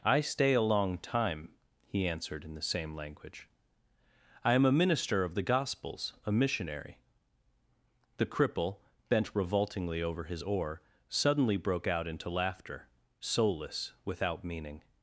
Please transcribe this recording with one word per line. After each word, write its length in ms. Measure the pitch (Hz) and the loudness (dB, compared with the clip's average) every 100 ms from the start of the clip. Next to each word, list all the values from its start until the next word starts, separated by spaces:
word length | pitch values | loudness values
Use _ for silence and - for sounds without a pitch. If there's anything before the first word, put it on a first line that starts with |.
"I 180 | 107 139 | 4 2
stay 320 | 151 - 135 | 2 2 4
a 80 | 127 | 4
long 360 | 110 104 98 90 | 4 4 2 -2
time," 560 | - 120 107 78 78 _ _ _ | -2 0 0 -2 -8 _ _ _
he 220 | _ 101 90 | _ 0 0
answered 360 | 82 - 78 | -2 -6 -8
in 120 | 78 | -8
the 60 | 78 | -8
same 340 | - 90 80 | -4 -4 -4
language. 540 | 78 76 76 78 - - _ _ _ _ _ _ _ _ - | -8 -10 -12 -16 -18 -20 _ _ _ _ _ _ _ _ -4
"I 100 | 120 | 2
am 120 | 127 | 6
a 60 | 135 | 6
minister 520 | 143 185 156 - 101 | 6 4 2 2 2
of 120 | 90 | 2
the 80 | 92 | 0
gospels 720 | 95 127 139 - 71 - - - | 0 0 0 -8 -8 -8 -10 -8
a 60 | - | 0
missionary." 720 | 107 135 - 82 73 - - _ _ _ _ _ _ _ _ _ _ _ - | 2 2 0 -4 -8 -10 -18 _ _ _ _ _ _ _ _ _ _ _ -4
The 80 | |
cripple, 540 | 110 - 135 - 85 101 _ _ _ | -4 2 0 2 -2 -4 _ _ _
bent 260 | 113 101 | 0 2
revoltingly 680 | 104 90 101 104 101 87 82 | -2 2 2 0 -2 -2 -2
over 220 | 85 82 | -2 -4
his 200 | 80 85 | -6 -6
oar, 400 | 92 101 78 78 _ _ _ | -2 -2 -2 -6 _ _ _
suddenly 480 | - 147 147 123 98 | 0 2 4 4 2
broke 300 | 98 87 98 | 0 0 0
out 200 | 85 82 | -2 -2
into 220 | 80 87 | -6 -4
laughter, 580 | 87 92 92 - 65 - _ _ _ | -2 -2 -4 -12 -14 -14 _ _ _
soulless, 760 | - - 110 80 76 - - _ | -4 2 2 2 -6 -8 -10 _
without 400 | - 90 90 82 | -8 -2 -2 -2
meaning. 380 | 87 85 76 76 _ _ | -6 -6 -8 -12 _ _